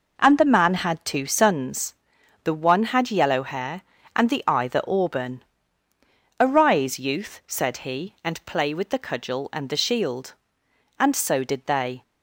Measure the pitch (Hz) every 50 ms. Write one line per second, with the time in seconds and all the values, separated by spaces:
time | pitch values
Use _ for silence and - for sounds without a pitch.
0 | _ _ _ - 220 269 285 285 311 285 247 190 170 175 185 180 - 175 170 -
1 | _ - - 143 135 - - - 220 214 185 139 131 135 - - - - _ _
2 | _ _ _ _ _ _ _ _ _ 165 160 156 156 170 175 190 220 - - 254
3 | 247 - 220 180 147 139 131 131 131 - 139 131 127 135 160 185 _ _ _ _
4 | _ - _ - 240 233 285 247 - - 151 123 123 127 - 139 - - 185 196
5 | 185 165 - 131 127 127 127 127 _ _ _ _ _ _ _ _ _ _ _ _
6 | _ _ _ _ _ _ _ _ 247 262 269 311 311 294 214 151 135 135 - -
7 | 131 139 139 180 214 - - - _ _ - - 143 127 123 - - 139 131 131
8 | 170 196 _ _ - 165 165 - _ - - 170 147 147 151 165 202 _ - -
9 | - - 131 120 - - 127 131 139 - - - 139 127 147 147 - - 240 233
10 | 196 139 120 127 131 - - _ _ _ _ _ _ _ _ _ _ _ _ _
11 | 262 285 277 - - - 156 135 131 - 143 131 _ - 143 139 127 127 127 127
12 | _ _ _ _